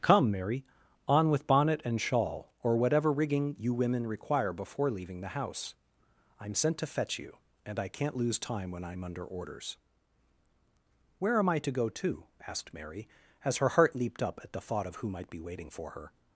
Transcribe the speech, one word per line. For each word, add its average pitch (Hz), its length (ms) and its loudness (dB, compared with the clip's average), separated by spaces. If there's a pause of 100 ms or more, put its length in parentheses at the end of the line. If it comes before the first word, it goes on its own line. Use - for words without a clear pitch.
"Come, 170 300 8
Mary! 101 340 -2 (420)
on 156 220 6
with 147 160 2
bonnet 147 400 4
and 117 160 0
shawl, 92 640 0
or 117 120 4
whatever 147 380 4
rigging 143 460 0
you 117 120 0
women 120 360 0
require 110 440 -2
before 101 380 -2
leaving 90 320 -6
the 95 160 -8
house. 113 380 -8 (640)
I'm 104 160 -8
sent 160 240 0
to 151 80 -4
fetch - 320 -4
you, - 180 -14 (300)
and 107 100 -6
I 101 100 -2
can't 147 300 -4
lose 120 220 0
time 95 320 -4
when 87 120 -6
I'm 90 200 -6
under 90 200 -6
orders." - 540 -10 (1400)
"Where 220 180 2
am 190 120 4
I 160 100 2
to 143 120 -2
go 123 160 2
to?" - 380 -4 (220)
asked - 260 -10
Mary, 78 340 -10 (380)
as 135 120 0
her 135 120 4
heart - 260 6
leaped 123 280 -2
up 92 200 -4
at - 100 -16
the 92 80 -6
thought 104 260 -2
of 87 100 -10
who 110 120 -4
might 92 200 -6
be 87 100 -10
waiting 85 300 -10
for 78 220 -10
her. 76 200 -12 (240)